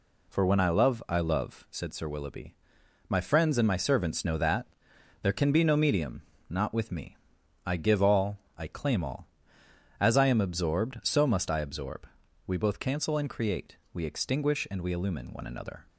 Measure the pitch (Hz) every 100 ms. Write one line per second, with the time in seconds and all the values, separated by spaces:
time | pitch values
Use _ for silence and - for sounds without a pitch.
0 | _ _ _ - 92 98 92 87 131 117
1 | - 87 82 76 53 - - - 87 -
2 | 80 73 71 - 90 _ _ _ _ _
3 | _ 202 - 156 160 123 110 92 - 131
4 | 85 - 87 80 78 101 - _ _ -
5 | - _ 98 - 143 151 165 151 151 101
6 | 71 57 - _ _ 90 107 113 107 82
7 | - - _ _ _ _ - 87 78 104
8 | 98 101 101 104 _ - 82 - 143 110
9 | 73 65 - _ _ _ - - _ -
10 | 104 117 135 117 98 85 82 82 120 113
11 | - 147 147 95 - 78 76 76 67 -
12 | - _ _ _ - 92 104 - 131 147
13 | - 151 143 - 110 85 - - _ 90
14 | 78 - - 135 143 147 - 95 87 87
15 | 98 78 60 - 57 58 50 - -